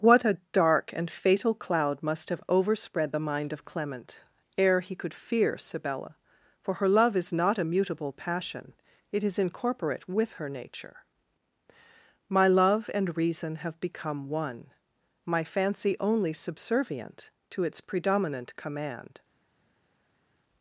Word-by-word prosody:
What 240 +2 +9
a 205 -4 +4
dark 160 -5 +5
and 165 0 -3
fatal 195 +4 +3
cloud 160 -9 0
must 155 0 -3
have 175 - -2
overspread 185 -5 +2
the 150 - -1
mind 150 -1 -3
of 155 0 -8
Clement, 145 -7 -7 0.4
ere 190 -1 +6
he 185 +1 -7
could 175 -3 -7
fear 230 -2 +1
Sibella, - - -6 0.5
for 190 - -3
her 195 +2 +1
love 215 +2 +6
is 180 -1 -1
not 185 +6 +3
a 175 - +1
mutable 170 -4 -1
passion, 175 +6 -5 0.4
it 205 +1 -1
is 200 -3 0
incorporate 225 +8 -2
with 220 +5 0
her 150 -5 -6
nature. 130 -3 -11 1.3
My 190 0 +6
love 190 +3 +5
and 190 -5 -1
reason 165 -1 -1
have 165 0 -8
become 150 -5 -5
one, 150 -6 -5 0.5
my 170 -1 +1
fancy 195 +3 0
only 200 -5 +1
subservient 230 - -3 0.2
to 185 - -2
its 160 - -5
predominant 180 - -1
command. 145 -4 -8
180 Hz, 135 wpm, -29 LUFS, 155-195 Hz, 1.3 s, What